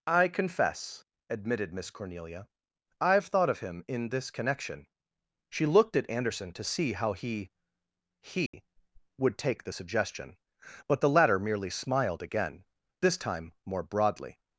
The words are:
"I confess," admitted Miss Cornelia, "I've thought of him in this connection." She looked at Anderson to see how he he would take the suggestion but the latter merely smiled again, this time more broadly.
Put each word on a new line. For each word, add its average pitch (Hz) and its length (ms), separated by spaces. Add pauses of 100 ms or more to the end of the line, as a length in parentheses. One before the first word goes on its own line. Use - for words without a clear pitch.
"I 175 220
confess," 175 720 (260)
admitted 104 460
Miss 92 160
Cornelia, 87 560 (520)
"I've 190 280
thought 180 240
of 107 80
him 87 280
in 120 220
this 127 220
connection." 113 560 (640)
She 156 160
looked 202 280
at 127 140
Anderson 110 440
to 110 100
see 131 300
how 104 200
he 107 380 (680)
he - 440 (560)
would 127 180
take 131 260
the 92 100
suggestion 87 680 (500)
but 143 140
the 147 80
latter 139 280
merely 101 320
smiled 123 520
again, 95 420 (380)
this 180 160
time 82 340 (140)
more 92 180
broadly. 101 560 (180)